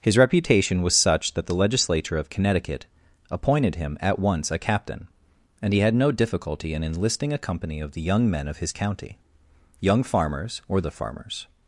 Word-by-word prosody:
His 110 0 +3
reputation 130 - +5
was 90 0 +3
such - - +4
that - - -3
the - - -3
legislature 95 -4 +1
of 75 - -5
Connecticut 95 -2 -2 0.4
appointed 140 -1 +1
him 75 -3 -7
at 100 +1 +1
once 95 -6 0
a - - -2
captain, - - -4 0.5
and 105 -2 -1
he 100 - +4
had 110 +2 +4
no 135 +5 +4
difficulty 80 - -3
in 80 +1 -4
enlisting 110 - -2
a 145 - -1
company 85 - -7
of 75 -2 -9
the 80 - -8
young 100 +8 +2
men 75 -6 -3
of 75 - -8
his - - -4
county, 100 -1 -6 0.6
young 100 +7 +3
farmers 85 - -2
or 95 -1 0
the 80 - -5
of 75 - -6
farmers. - - -9
95 Hz, 190 wpm, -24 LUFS, 80-115 Hz, 0.6 s, reputation